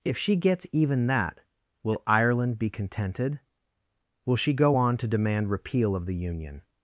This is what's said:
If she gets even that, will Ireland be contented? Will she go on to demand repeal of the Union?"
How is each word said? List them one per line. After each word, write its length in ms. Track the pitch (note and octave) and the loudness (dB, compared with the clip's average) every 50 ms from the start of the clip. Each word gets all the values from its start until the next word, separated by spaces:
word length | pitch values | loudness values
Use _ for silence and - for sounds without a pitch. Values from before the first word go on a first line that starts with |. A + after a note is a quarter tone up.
| _ | _
If 140 | E3+ B2 | -4 -4
she 180 | - - - G#3 | -2 0 0 0
gets 300 | F3+ E3+ F#3 F#3 F3+ - - | 2 2 2 0 0 -4 -4
even 360 | - D#3 D#3 C#3 C#3 B2+ A#2+ | 0 0 2 2 2 2 2
that, 320 | B2 C3+ B2 F#2 D#2+ - - _ _ _ _ _ _ _ _ - | 2 2 0 0 -2 -6 -12 _ _ _ _ _ _ _ _ -4
will 180 | A2 A2 - _ | -4 -4 -2 _
Ireland 500 | A2 G#2+ A2 A#2 A#2+ B2 A#2+ B2 B2 A#2+ | 2 4 4 4 4 2 2 0 -2 -2
be 120 | A2 A2+ A2 | -2 -2 -4
contented? 720 | - - G2+ F#2+ - - G#2 F#2+ F#2 - B2 C#3 D3 C#3+ _ _ _ _ _ _ _ _ _ _ _ _ _ _ _ _ _ | -2 -4 -8 -6 -4 -4 -4 -4 -4 -4 -4 -4 -4 -8 _ _ _ _ _ _ _ _ _ _ _ _ _ _ _ _ _
Will 100 | B2+ B2 | 0 0
she 180 | A2+ - D3+ C#3+ | 0 2 0 2
go 240 | C3 D3 D3 C#3+ | 4 4 4 4
on 220 | B2+ B2 A#2+ A#2+ | 4 2 2 0
to 100 | A#2 A#2+ | -2 -2
demand 420 | A2 A2+ G#2+ A2 G#2+ G#2+ G#2 G#2+ G2+ | -2 0 0 0 0 0 0 0 -2
repeal 460 | G2+ F#2+ _ - - B2+ A2+ G#2 G2 | -2 -4 _ -4 -2 0 0 2 0
of 100 | F#2 F2 | -2 -2
the 100 | F#2 F#2 | -4 -4
Union?" 460 | F2 F2 F2 E2+ D#2+ D#2 D2 C#2+ C#2+ _ _ _ _ | -4 -4 -4 -6 -6 -8 -10 -12 -14 _ _ _ _